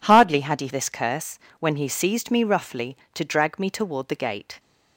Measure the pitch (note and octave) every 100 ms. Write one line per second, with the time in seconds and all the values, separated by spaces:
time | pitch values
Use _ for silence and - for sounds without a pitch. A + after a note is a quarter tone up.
0 | - A3 G#3+ C#3+ C#3 D3 C3+ C3+ - -
1 | A#2 D3 - - - _ D#3+ D3 C#3 -
2 | F#3 A3+ - A#3+ A3 F#3 - B2+ A#2+ -
3 | _ - D#3 D#3 D3+ - F#3+ - G#3 C3+
4 | C3 D3 B2 G#2 - - _ _ _